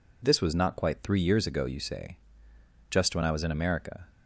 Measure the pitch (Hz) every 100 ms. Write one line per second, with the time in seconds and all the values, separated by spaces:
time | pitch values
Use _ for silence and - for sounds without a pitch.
0 | _ - - 147 82 80 90 - 82 76
1 | - 101 87 107 87 71 64 67 - -
2 | - 90 - - - - - - - 95
3 | 90 87 82 78 82 76 87 85 - -
4 | 87 -